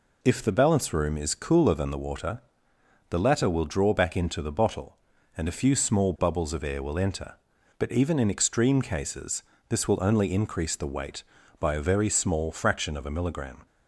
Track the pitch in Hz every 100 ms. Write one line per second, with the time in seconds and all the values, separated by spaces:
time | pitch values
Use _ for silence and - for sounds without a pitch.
0 | _ _ 127 120 113 98 147 156 - 82
1 | 76 76 73 - - 165 135 76 71 69
2 | 71 69 82 117 _ _ _ _ _ _
3 | _ 85 113 147 110 82 78 98 101 101
4 | 90 92 85 - 76 76 110 - - _
5 | _ _ _ - 82 - 131 139 - 104
6 | 98 85 87 85 78 78 73 69 69 80
7 | 98 92 - - _ _ _ _ 113 120
8 | 139 156 107 92 - - 123 139 - 78
9 | 69 - - - _ _ _ 117 - 101
10 | 92 110 98 95 107 - 82 - 73 69
11 | 69 - - - _ _ 80 76 80 101
12 | 107 - 98 78 80 - 110 - - 73
13 | 69 78 87 78 67 64 - _